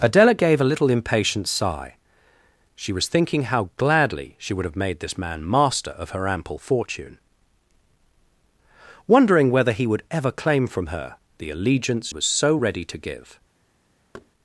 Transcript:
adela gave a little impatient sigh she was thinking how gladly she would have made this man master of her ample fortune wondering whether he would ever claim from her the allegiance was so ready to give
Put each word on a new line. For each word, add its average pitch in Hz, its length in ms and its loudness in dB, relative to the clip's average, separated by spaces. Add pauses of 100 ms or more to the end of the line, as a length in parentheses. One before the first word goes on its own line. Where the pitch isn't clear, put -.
adela 120 320 6
gave 160 260 2
a 131 100 2
little 151 200 2
impatient 110 580 0
sigh 71 460 -4 (800)
she - 160 -10
was 92 160 -4
thinking 165 360 0
how 110 340 -2
gladly 131 600 0
she - 140 -8
would 92 120 -2
have 95 220 -4
made 87 120 -6
this - 180 -8
man 82 300 -8
master 135 440 0
of 82 180 -12
her 95 180 -6
ample 85 300 -6
fortune - 640 -6 (1900)
wondering 196 440 6
whether 123 220 4
he 120 120 -2
would 107 240 0
ever 135 220 -2
claim 139 340 0
from 90 220 -6
her 76 300 -10 (200)
the 78 140 -10
allegiance 117 580 -2
was 78 160 -8
so 151 320 0
ready 104 300 -2
to - 140 -12
give 67 420 -14 (1040)